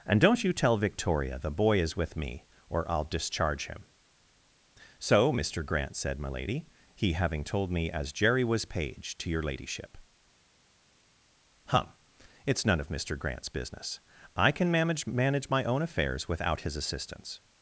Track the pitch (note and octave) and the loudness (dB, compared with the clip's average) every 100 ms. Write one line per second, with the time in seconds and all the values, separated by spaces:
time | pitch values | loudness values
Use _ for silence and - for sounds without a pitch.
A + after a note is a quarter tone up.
0 | - G#2 F#3+ A#3+ F#3 - C3 A2 G2+ - | 4 6 6 6 2 4 4 4 2 0
1 | F#2+ D2+ C2+ C2 D2+ D2+ G#2+ G#2 E2 - | 0 0 0 -4 -4 2 4 4 2 0
2 | D#2 - C#2 B1+ _ _ _ E2+ D#2+ E2 | -4 -4 -6 -8 _ _ _ -4 0 -2
3 | D#2 D#2+ - - D#2+ D2 - - - _ | -2 -4 -4 -2 0 -2 -8 -12 -16 _
4 | _ _ _ _ _ _ _ _ - _ | _ _ _ _ _ _ _ _ -20 _
5 | - G#2+ C3+ A#2 - F2 C#2+ D2+ C2+ - | 4 4 6 2 -2 -6 -2 -2 -2 -6
6 | C#2 C#2 C#2 B1+ C2 C#3+ - _ _ - | -6 -4 -6 -6 -4 -6 -8 _ _ 0
7 | G2+ E2 F2 D#2 D2 G2+ F#2+ F2 E2 E2 | 0 2 0 0 -2 -2 0 0 0 -2
8 | C#2 - G#2+ B2+ A#2+ A2+ - F#2 C#2+ - | -6 2 4 4 2 0 0 -4 -4 -6
9 | - - E2+ D#2+ D2+ C#2 C2+ - - - | -12 -8 -4 -2 -2 -4 -8 -10 -10 -18
10 | - _ _ _ _ _ _ _ _ _ | -20 _ _ _ _ _ _ _ _ _
11 | _ _ _ _ _ _ - C3 - - | _ _ _ _ _ _ -2 -2 -2 -18
12 | _ _ - - - B2+ A2+ E2+ C#2+ C#2 | _ _ -20 -8 -4 0 2 2 0 -6
13 | - C#2 C#2+ B1 - C2+ B1+ - - - | -6 -4 -4 -6 -8 -8 -8 -10 -12 -12
14 | _ - - - A2 - F3 E3 E3 D#3+ | _ -20 -10 2 2 4 2 2 2 -2
15 | - B2+ C3 C#3 - C3+ A#2 C3 D#3+ - | -2 0 2 0 0 0 2 0 -2 0
16 | C#2+ B1+ - E2 F2 D2+ D#2+ D2 - C#2+ | 0 -2 -4 -2 0 -2 -4 -4 -6 -6
17 | - - - - _ _ | -8 -12 -14 -16 _ _